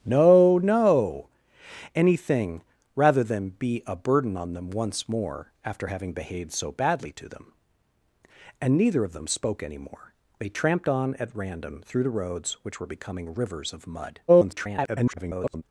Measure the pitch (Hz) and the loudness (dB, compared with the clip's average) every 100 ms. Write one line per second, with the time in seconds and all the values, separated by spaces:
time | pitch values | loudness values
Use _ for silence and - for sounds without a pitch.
0 | - 127 165 180 180 180 190 226 220 147 | 2 6 10 10 8 6 4 4 4 4
1 | 98 69 - _ _ _ - - - 156 | 2 -6 -14 _ _ _ -20 -20 -6 2
2 | 175 175 - 135 95 82 _ _ _ - | 4 2 0 0 0 -6 _ _ _ 2
3 | 151 135 113 107 95 92 127 117 - 87 | 4 4 0 -2 -4 -6 -4 -4 -6 -6
4 | - 139 123 92 87 87 90 101 110 - | 0 2 0 -6 -6 -8 -6 -4 -4 -6
5 | - 113 92 69 - _ 110 - 95 92 | -6 -4 -4 -8 -14 _ -10 -8 -6 -6
6 | 95 85 80 90 82 - 78 73 139 165 | -6 -8 -8 -8 -8 -8 -8 -2 -2 -2
7 | 76 - - - - _ _ _ _ _ | -6 -14 -16 -18 -20 _ _ _ _ _
8 | _ _ _ - - _ 131 147 233 160 | _ _ _ -20 -20 _ 0 4 4 2
9 | 98 82 78 - 113 104 73 71 69 - | -2 -6 -8 -4 -4 -6 -8 -12 -14 -18
10 | - _ _ _ 101 - 156 175 151 131 | -20 _ _ _ -10 -2 0 0 0 0
11 | 131 135 117 107 95 82 78 71 - 127 | -2 -4 -8 -6 -8 -8 -10 -12 -4 -2
12 | 127 113 90 87 - - 104 - 85 - | -2 -2 -4 -6 -8 -10 -12 -12 -12 -10
13 | - 92 82 82 120 82 69 - - 80 | -10 -10 -8 -6 -6 -6 -10 -12 -14 -12
14 | 71 - - 175 95 - 104 104 139 113 | -12 -10 6 6 6 -2 -6 -4 -2 2
15 | 120 - 87 92 90 82 - | 0 0 -8 -6 -6 -6 -12